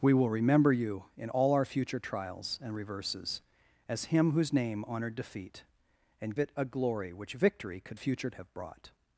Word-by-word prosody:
We 135 0 +7
will 130 -2 +5
remember 135 +6 +6
you 105 -6 -2
in 115 - -8
all 130 +3 +4
our 140 -1 +5
future 130 -1 -3
trials 95 -5 -5
and 115 -5 -8
reverses 100 -5 -4 0.5
as 115 -1 -3
him 160 0 +5
whose 160 -1 +2
name 115 -7 +1
honored 115 -1 -4
defeat 105 -6 -10 0.6
and 110 -1 -6
it 145 -1 0
a 140 - 0
glory 120 -8 -2
which 105 +7 -10
victory 130 - +1
could 105 +3 -14
future 130 +3 -3
have 95 - -16
brought. - - -12
115 Hz, 175 wpm, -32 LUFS, 105-135 Hz, 0.6 s, We